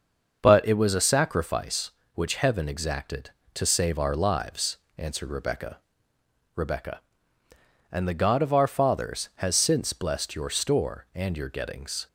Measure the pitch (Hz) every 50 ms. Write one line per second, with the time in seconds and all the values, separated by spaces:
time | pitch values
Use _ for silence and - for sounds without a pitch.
0 | _ _ _ _ _ _ _ _ - 107 104 95 - 110 110 104 110 101 95 92
1 | - - - 135 - - - 85 - - - 57 50 - - - - - _ _
2 | _ _ _ - 85 80 - - - 135 117 92 78 73 71 73 80 80 71 69
3 | - - 78 73 - - _ _ _ _ _ - 95 - - - 90 85 82 78
4 | 73 71 71 78 92 104 92 67 57 - - - - - - _ _ _ _ -
5 | - 78 73 - - 67 71 67 - 62 - - - - - - _ _ _ _
6 | _ _ _ _ _ _ _ _ _ _ _ - 80 69 76 69 - 73 - -
7 | _ _ _ _ _ _ _ _ _ _ - _ _ _ _ _ _ _ - 90
8 | 90 90 87 80 92 101 117 139 156 135 143 139 139 131 - - 139 131 107 85
9 | 58 55 - - - - _ - - 92 85 - - - 160 127 - - - _
10 | - 82 71 - - - - 80 71 69 - - - - 147 131 80 64 - 67
11 | - _ _ 87 92 98 85 76 69 67 - 65 65 - - - 69 - - -
12 | - _